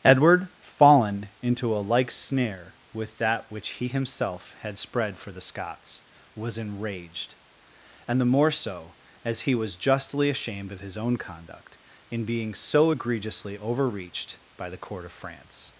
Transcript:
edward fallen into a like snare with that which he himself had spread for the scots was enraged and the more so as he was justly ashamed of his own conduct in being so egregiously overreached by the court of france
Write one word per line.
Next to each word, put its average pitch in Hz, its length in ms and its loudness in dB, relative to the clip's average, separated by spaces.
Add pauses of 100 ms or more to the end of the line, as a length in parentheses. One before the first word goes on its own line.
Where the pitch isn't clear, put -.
edward 165 440 8 (120)
fallen 107 680 6 (160)
into 120 320 0
a - 20 0
like 113 320 2
snare 104 640 -4 (180)
with 110 280 -8
that 110 300 0
which 107 240 -8
he 127 140 -4
himself 123 760 -4
had 104 180 -8
spread 104 420 -4
for 98 140 -14
the 85 80 -10
scots - 600 -10 (320)
was 107 220 -4
enraged 101 800 -8 (720)
and 127 140 2
the 123 40 4
more 139 240 6
so 90 440 -6 (320)
as 117 160 -2
he 139 120 2
was 110 220 0
justly 135 540 2
ashamed 98 420 -4
of 95 80 -10
his 98 180 -10
own 117 200 2
conduct 82 600 -14 (320)
in 117 140 -4
being 110 320 -2
so 156 360 4
egregiously 110 680 -2
overreached 107 800 -2 (220)
by 92 100 -6
the 90 80 -8
court 90 300 -10
of 87 60 -14
france - 680 -12